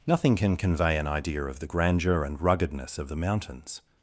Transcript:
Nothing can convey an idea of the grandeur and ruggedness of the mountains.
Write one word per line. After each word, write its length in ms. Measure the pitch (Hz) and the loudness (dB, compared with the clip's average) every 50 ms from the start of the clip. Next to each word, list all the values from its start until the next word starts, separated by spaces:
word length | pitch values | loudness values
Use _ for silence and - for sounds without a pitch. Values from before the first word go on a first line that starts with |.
| _ | _
Nothing 280 | 165 170 165 - 143 117 | 0 0 4 4 2 4
can 220 | 95 101 101 92 | 4 2 2 2
convey 400 | - - 92 85 78 87 82 80 | 2 2 0 2 2 2 2 2
an 80 | 76 73 | 2 0
idea 380 | 73 73 76 71 87 73 71 71 | -2 -2 -2 -2 -2 -4 -4 -4
of 160 | 67 65 67 | -6 -8 -8
the 80 | - | -10
grandeur 560 | 71 - 85 85 87 90 87 80 90 87 82 73 | -4 0 2 2 4 4 2 4 2 2 2 0
and 180 | 71 73 69 | -2 -4 0
ruggedness 560 | 82 87 92 85 87 73 71 67 65 - - | 2 2 4 2 0 -2 -2 -8 -10 -10 -10
of 140 | - 73 69 | -10 -8 -6
the 80 | 73 | -6
mountains. 640 | 78 85 95 104 107 - - 65 64 65 - - - _ _ _ _ | -4 -2 -2 -2 -2 -4 -8 -14 -16 -16 -18 -18 -18 _ _ _ _